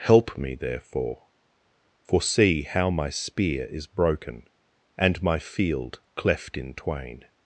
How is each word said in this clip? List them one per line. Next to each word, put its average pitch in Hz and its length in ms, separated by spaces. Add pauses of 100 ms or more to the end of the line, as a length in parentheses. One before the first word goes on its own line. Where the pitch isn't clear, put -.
Help 117 340
me 67 200
therefore. 62 720 (720)
For - 220
see 90 400
how 92 260
my 76 220
spear 71 580
is 78 160
broken 78 600 (500)
and 92 240
my 85 160
field 73 640 (160)
cleft - 420
in 65 160
twain. 65 520 (200)